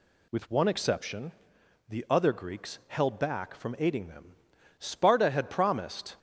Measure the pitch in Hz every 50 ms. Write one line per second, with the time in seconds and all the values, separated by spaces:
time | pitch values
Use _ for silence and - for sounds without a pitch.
0 | _ _ _ _ _ _ - 113 - _ 113 135 165 208 185 - - - 101 -
1 | - - - 101 127 170 - _ _ _ _ _ _ _ _ _ _ - 107 117
2 | - - 135 175 175 147 117 - 92 87 95 107 - - - - _ _ - -
3 | 143 135 110 101 143 151 143 98 92 - - - - 117 120 - 151 170 151 117
4 | 92 82 78 73 - - - _ _ _ _ _ _ _ _ _ - - - _
5 | - 190 240 240 214 156 131 143 131 - - - 185 208 180 113 87 71 - -
6 | - - - _